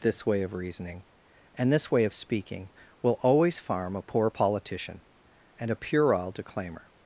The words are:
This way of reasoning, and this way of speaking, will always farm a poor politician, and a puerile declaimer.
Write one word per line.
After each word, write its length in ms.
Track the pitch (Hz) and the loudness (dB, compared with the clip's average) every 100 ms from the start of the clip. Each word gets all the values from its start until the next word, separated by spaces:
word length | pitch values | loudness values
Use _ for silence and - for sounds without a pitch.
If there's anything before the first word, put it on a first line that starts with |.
This 240 | 117 - | 0 0
way 160 | - 101 | 0 0
of 120 | 95 | -2
reasoning, 520 | 95 92 - 87 87 - _ _ _ _ | -4 -8 -8 -10 -12 -18 _ _ _ _
and 180 | - 127 | -2 2
this 200 | 151 - | 2 2
way 140 | 131 | 2
of 80 | 107 | 2
speaking, 580 | - - 110 - 92 95 - - _ | 0 -2 -4 -4 -14 -14 -20 -20 _
will 160 | 123 117 | 0 2
always 380 | 127 143 170 170 | 4 4 4 0
farm 360 | - 92 92 | -4 -4 -4
a 60 | 98 | -8
poor 300 | - 117 110 | -2 0 0
politician, 720 | - 101 101 - 92 - 87 _ _ _ _ _ - | 2 2 2 -4 -10 -10 -14 _ _ _ _ _ -10
and 100 | 113 | -6
a 60 | |
puerile 560 | 110 - 151 151 95 92 | -4 0 2 4 2 -2
declaimer. 600 | 101 - - 90 80 - _ | -10 -10 -8 -8 -12 -18 _